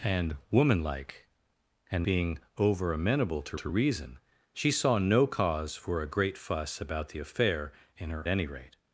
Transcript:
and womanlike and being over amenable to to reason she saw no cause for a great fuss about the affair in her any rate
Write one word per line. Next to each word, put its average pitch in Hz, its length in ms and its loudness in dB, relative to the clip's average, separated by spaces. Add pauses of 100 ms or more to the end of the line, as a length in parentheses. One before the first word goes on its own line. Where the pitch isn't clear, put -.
and 87 340 0 (120)
womanlike 85 760 2 (640)
and 87 160 0
being 87 340 0 (180)
over 92 360 2
amenable 82 500 0
to 76 160 -10
to - 160 -6
reason 82 480 -2 (340)
she - 200 0
saw 127 260 2
no 104 300 4
cause 78 480 -2
for 85 260 -4
a 76 60 -6
great 98 280 -2
fuss - 460 -6
about 78 280 -6
the 78 100 -10
affair 76 520 -2 (240)
in 80 140 -8
her 80 180 -4
any 92 180 0
rate 67 320 -14 (160)